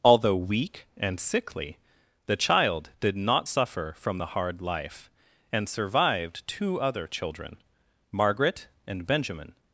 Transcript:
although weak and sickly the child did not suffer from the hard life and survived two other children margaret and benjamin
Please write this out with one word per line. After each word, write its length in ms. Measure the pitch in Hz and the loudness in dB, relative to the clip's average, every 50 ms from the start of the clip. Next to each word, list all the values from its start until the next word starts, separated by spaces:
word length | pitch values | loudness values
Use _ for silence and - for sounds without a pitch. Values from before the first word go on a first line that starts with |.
| - | 10
although 320 | 120 120 113 107 104 98 | 10 8 10 8 4 2
weak 520 | 92 90 92 104 113 147 202 - - - _ _ | 2 2 0 0 0 -2 -4 -8 -18 -20 _ _
and 220 | - 104 98 92 90 | -4 -4 -2 -2 -2
sickly 580 | - - - 240 - - - - 76 73 - _ _ _ _ _ _ _ _ _ _ | -4 -2 -2 -2 -2 -4 -8 -8 -8 -8 -10 _ _ _ _ _ _ _ _ _ _
the 100 | - 104 | -2 0
child 540 | - - - 175 185 160 110 85 78 76 - - _ | 0 2 2 4 4 4 2 0 -2 -6 -10 -10 _
did 160 | - 104 98 | 0 0 0
not 340 | 98 98 110 123 160 - | 0 0 2 2 2 0
suffer 480 | - - 139 127 - - 90 80 78 78 | 0 0 0 0 0 -2 -8 -8 -8 -10
from 220 | - - 110 95 | -6 -4 -4 -2
the 100 | 92 87 | -2 -6
hard 340 | - - 101 90 90 87 85 | -4 -2 -2 -2 -2 -4 -6
life 480 | 90 87 87 80 73 80 - - - - _ _ _ _ _ _ _ _ | -4 -4 -4 -4 -6 -8 -12 -16 -20 -20 _ _ _ _ _ _ _ _
and 180 | - 110 104 - | -2 -2 -2 -2
survived 800 | - - 104 98 107 143 175 160 113 90 85 85 - - _ | -4 -4 -4 0 2 2 2 2 0 -2 -4 -6 -10 -12 _
two 320 | - - - 208 196 185 - | -12 -6 -4 -4 -2 -2 0
other 280 | 131 135 123 104 80 | -2 -2 -2 -4 -8
children 500 | - - - - 80 76 - 78 - - - _ _ _ _ _ _ _ _ _ _ | -8 -8 -6 -6 -6 -6 -8 -12 -14 -14 -18 _ _ _ _ _ _ _ _ _ _
margaret 560 | - 101 104 104 101 117 139 170 - - - - _ _ _ | 0 2 4 4 4 4 0 0 0 -4 -16 -18 _ _ _
and 220 | - 101 92 87 | -8 -8 -6 -2
benjamin 480 | - 139 151 135 - 90 78 71 - - _ _ _ | 0 0 0 0 -4 -8 -10 -12 -16 -20 _ _ _